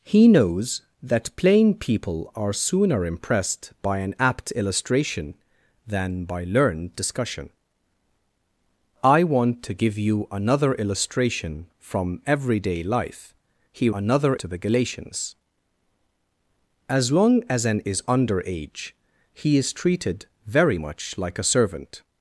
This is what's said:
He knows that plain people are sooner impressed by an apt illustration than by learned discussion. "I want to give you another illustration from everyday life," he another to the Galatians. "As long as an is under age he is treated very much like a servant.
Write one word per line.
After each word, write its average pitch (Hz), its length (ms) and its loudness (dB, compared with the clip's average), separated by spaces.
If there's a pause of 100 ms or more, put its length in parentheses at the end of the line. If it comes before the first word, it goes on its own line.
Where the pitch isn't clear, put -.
He 220 240 6
knows 113 540 4 (220)
that 120 320 -2
plain 208 380 4
people 90 640 -4
are 104 180 -2
sooner 180 520 0
impressed - 680 -4 (100)
by 98 180 -2
an 95 200 -4
apt - 320 -2
illustration 98 840 -4 (520)
than 92 380 -4
by 90 180 -6
learned 90 520 -2
discussion. - 540 -6 (1500)
"I 147 200 6
want 120 400 0
to 101 120 -8
give 107 220 0
you 107 340 0
another 131 420 0
illustration 101 920 -2 (100)
from 90 480 -4
everyday 110 560 -2
life," 101 540 -6 (360)
he 117 220 0
another 127 440 0
to - 100 -10
the 87 100 -8
Galatians. - 760 -4 (1500)
"As 127 240 0
long 220 380 4
as 120 160 0
an 107 200 0
is 98 220 -2
under 120 360 2
age 80 520 -8 (380)
he 147 240 2
is 131 160 0
treated 175 540 -2 (200)
very 120 320 2
much - 400 -10
like 87 220 -6
a 95 80 -4
servant. 101 560 -2 (180)